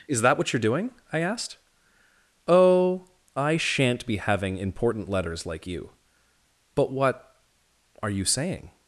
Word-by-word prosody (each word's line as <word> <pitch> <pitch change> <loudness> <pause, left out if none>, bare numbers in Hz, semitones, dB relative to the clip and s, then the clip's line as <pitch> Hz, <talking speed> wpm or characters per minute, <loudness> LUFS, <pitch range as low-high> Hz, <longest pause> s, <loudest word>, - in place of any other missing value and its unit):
"Is 135 -7 0
that 125 - +6
what 175 - -1
you're 135 - +1
doing?" 125 - -1 0.2
I 155 - -1
asked. 210 +8 -3 0.9
"Oh, 185 +1 +6 0.3
I 150 +4 +1
shan't 125 -6 +1
be 110 -4 -2
having 100 0 -1
important 100 +2 -3
letters 85 -4 -4
like 80 +1 -9
you." 90 -2 -10 0.8
"But - - +1
what 135 -1 -2 0.6
are 105 - -2
you 95 -1 -3
saying?" - - 0
120 Hz, 140 wpm, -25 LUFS, 100-165 Hz, 0.9 s, that